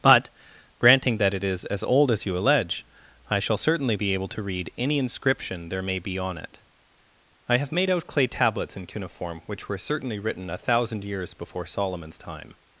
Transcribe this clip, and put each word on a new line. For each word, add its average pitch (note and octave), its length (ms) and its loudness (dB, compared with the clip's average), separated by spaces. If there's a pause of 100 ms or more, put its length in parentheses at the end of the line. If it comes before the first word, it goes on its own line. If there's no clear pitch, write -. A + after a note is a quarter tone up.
But, C3 280 6 (500)
granting B2 380 6
that G2 160 4
it F#2+ 100 -2
is F#2+ 220 -2
as G2+ 180 -2
old B2+ 280 4
as G#2+ 140 0
you F#2 120 0
allege, G#2 480 2 (440)
I G#2 100 2
shall G#2 180 2
certainly C#3+ 380 2
be G2 180 0
able F#2+ 160 -2
to - 140 -6
read F2+ 340 -6
any C#3+ 200 0
inscription A#2 720 -2
there F#2+ 140 -4
may F#2+ 160 -2
be F#2 180 -6
on F#2 200 -4
it. - 240 -14 (840)
I B2 100 4
have C3+ 140 -2
made F#3 180 0
out F3+ 180 0
clay C3+ 200 2
tablets G#2+ 500 0
in F#2 80 -8
Cuneiform F2 600 -8
which - 220 -8
were G2+ 100 -4
certainly A#2+ 420 -4
written G2 300 -4
a F2 80 -4
thousand A#2 460 0
years G2 300 -6
before F2 320 -8
Solomon's F2+ 520 -4
time." D#2+ 380 -12 (240)